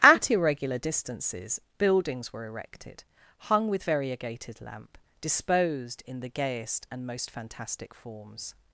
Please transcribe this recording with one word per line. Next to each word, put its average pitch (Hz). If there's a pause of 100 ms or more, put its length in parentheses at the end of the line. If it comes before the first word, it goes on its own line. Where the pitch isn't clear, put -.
At -
irregular 147
distances 110 (160)
buildings 180
were 113
erected, - (340)
hung 220
with 196
variegated 127
lamp, 113 (240)
disposed 151
in 127
the 123
gayest 123
and 127
most 123
fantastic -
forms. 104 (200)